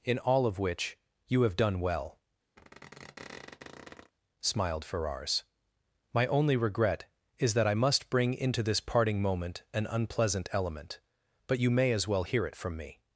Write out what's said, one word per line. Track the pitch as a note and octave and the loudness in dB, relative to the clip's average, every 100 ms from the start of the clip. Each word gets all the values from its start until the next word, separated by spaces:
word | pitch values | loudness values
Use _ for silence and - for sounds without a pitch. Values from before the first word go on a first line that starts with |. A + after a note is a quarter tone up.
"In | - B2 | 0 0
all | - C3 B2 | 2 2 2
of | F#2+ | 0
which | F#2+ F2 - - _ _ _ | -2 -2 -6 -8 _ _ _
you | B2+ | 2
have | A#2 | 4
done | F#2 A2 F#2 | 4 2 2
well," | F2 D#2+ C#2+ - _ _ _ - - - - - - - - - - - - - - - - _ _ _ | 0 -2 -4 -14 _ _ _ -20 -20 -20 -20 -20 -20 -18 -16 -16 -16 -18 -18 -18 -20 -20 -20 _ _ _
smiled | - G#2+ F2+ D#2+ | -2 0 -2 -2
Ferrars. | - F2+ D#2 C2 D2+ - - _ _ _ _ _ _ | -4 -4 -4 -6 -4 -6 -6 _ _ _ _ _ _
"My | A#2+ B2+ | 0 2
only | C#3+ D3+ B2+ | 2 4 2
regret | A2+ G2 G#2+ E2+ - _ _ _ | 2 2 0 0 -8 _ _ _
is | B2 | 0
that | A2 G#2 | 2 2
I | G#2+ | 4
must | C3 - - | 2 2 0
bring | B2+ B2 | 2 2
into | C3 C3 A#2+ | 0 -2 0
this | A2 G#2 | 0 0
parting | - A#2+ A2 G2+ | 2 2 4 2
moment | G2+ F2+ F2 E2+ _ | 0 0 -4 -10 _
an | A2 G#2+ | -4 -2
unpleasant | A#2 A2+ - A2 G2 F2 | -2 -2 0 0 0 -2
element, | G2+ F2+ D2+ D2 - _ _ _ _ - | -2 -2 -6 -12 -18 _ _ _ _ -4
but | C3 | 2
you | B2 | 4
may | A#2+ C3 | 4 2
as | A2 G#2 | 2 0
well | G2 | 0
hear | F2 A#2+ E2 | 0 -2 -2
it | - | -4
from | F2+ D#2+ | -8 -6
me." | D2 - _ | -10 -16 _